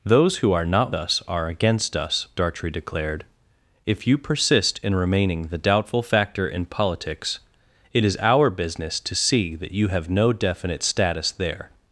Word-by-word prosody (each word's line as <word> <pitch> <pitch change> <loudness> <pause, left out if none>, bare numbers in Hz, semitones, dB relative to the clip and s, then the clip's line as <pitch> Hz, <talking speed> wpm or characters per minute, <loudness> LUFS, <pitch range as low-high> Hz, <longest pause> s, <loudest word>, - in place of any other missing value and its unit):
"Those 160 - +5
who 110 -6 +2
are 85 -2 +1
not 90 +4 +1
us - - 0
are 85 -2 -3
against 110 +6 0
us," - - -1
Dartrey 85 -2 -3
declared. 75 -1 -6 0.6
"If 110 +2 -2
you 135 +3 +5
persist 145 -9 +2
in 100 -1 -1
remaining 90 -3 0
the 85 +1 -6
doubtful 105 +6 +2
factor 105 -4 +1
in 90 0 -5
politics, 95 -2 -3 0.5
it 120 -3 +3
is 100 -3 +1
our 130 +6 +5
business 85 -4 -5
to - - -6
see 100 -11 +2
that 90 - -11
you 105 +2 +1
have 90 -3 -3
no 105 +6 +3
definite 90 -5 -3
status - - +1
there." - - -6
95 Hz, 165 wpm, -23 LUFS, 85-110 Hz, 0.6 s, Those